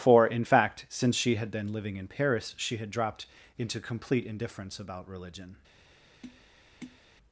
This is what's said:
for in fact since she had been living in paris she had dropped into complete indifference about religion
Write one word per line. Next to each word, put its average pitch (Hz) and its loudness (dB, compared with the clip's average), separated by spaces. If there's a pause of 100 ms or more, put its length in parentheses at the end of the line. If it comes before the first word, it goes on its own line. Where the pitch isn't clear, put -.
for 117 10
in 117 0
fact 110 4
since 123 0
she 120 2
had 107 -6
been 104 -6
living 101 -6
in 95 -10
paris 135 -2
she - -6
had 107 -8
dropped 110 -4 (320)
into 113 -6
complete 120 -2
indifference 107 -10
about 92 -12
religion 92 -14 (1700)